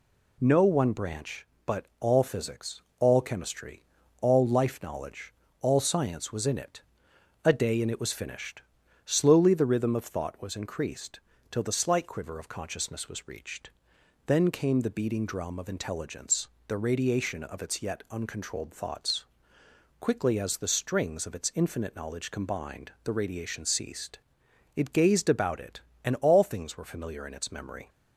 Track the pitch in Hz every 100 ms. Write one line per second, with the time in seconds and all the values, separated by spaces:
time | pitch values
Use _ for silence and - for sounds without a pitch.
0 | _ _ _ _ 127 151 196 147 127 107
1 | 95 78 - - - _ - 98 - _
2 | 117 131 123 98 76 67 - - _ _
3 | 123 127 127 104 80 - - - _ _
4 | _ _ 123 131 123 123 131 - 82 69
5 | 69 - - _ _ _ 127 139 - 175
6 | 117 80 - 107 123 110 - - _ _
7 | _ _ _ _ 160 139 117 113 113 117
8 | 117 - 73 62 - - _ _ _ _
9 | - - 143 160 185 175 131 123 120 117
10 | - 87 78 - 101 107 104 - 127 65
11 | - - _ _ _ 123 110 - - 175
12 | 170 - 82 80 - - 80 - - -
13 | - - - 65 - - - _ _ _
14 | _ _ - 147 180 - 139 131 113 107
15 | 107 110 110 95 87 90 90 95 - 82
16 | 76 - 64 - - _ - 104 117 127
17 | 127 123 - 85 80 98 87 - 101 -
18 | - 113 113 107 92 80 80 - 87 76
19 | - - _ _ _ _ _ _ _ _
20 | - 240 131 104 98 - 101 - - 190
21 | 95 78 85 85 - - 170 127 101 -
22 | 80 85 - 101 98 95 73 65 69 _
23 | - 110 101 87 85 - 80 - - -
24 | - - _ _ _ _ _ - 139 160
25 | 170 202 - 131 92 78 62 - _ _
26 | 131 127 147 180 202 95 80 - 82 87
27 | 82 73 71 - - 76 65 64 - _
28 | _